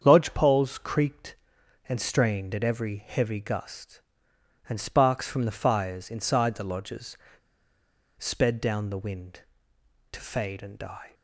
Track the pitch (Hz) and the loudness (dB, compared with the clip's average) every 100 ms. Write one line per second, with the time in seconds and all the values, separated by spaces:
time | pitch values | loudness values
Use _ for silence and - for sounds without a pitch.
0 | 143 165 - - 147 135 135 - - - | 10 8 8 2 4 4 2 -4 -4 0
1 | 147 - - - _ _ _ _ - 123 | 0 -4 -18 -20 _ _ _ _ -6 -4
2 | - - 113 101 95 101 113 117 113 104 | 0 2 2 0 -4 -2 -2 -2 -4 -6
3 | - - 110 107 104 104 - - - - | -6 -2 -2 -2 -4 -6 -6 -18 -18 -20
4 | _ _ _ _ _ _ - 110 - - | _ _ _ _ _ _ -8 -8 0 4
5 | 131 127 - 135 117 - 131 107 95 92 | 4 2 -4 -4 -4 0 0 0 -2 -8
6 | - 113 - 131 117 107 98 92 98 110 | -10 -8 0 2 2 -2 -6 -6 -8 -12
7 | 120 - - - _ _ _ _ _ _ | -14 -18 -20 -20 _ _ _ _ _ _
8 | _ _ - - 120 117 117 104 104 98 | _ _ -10 0 0 0 -4 -2 -4 -6
9 | 101 92 90 - _ _ _ _ _ _ | -6 -10 -12 -18 _ _ _ _ _ _
10 | _ - - 127 101 98 98 101 95 92 | _ -16 -8 -4 -4 -6 -12 -12 -12 -12
11 | - _ | -18 _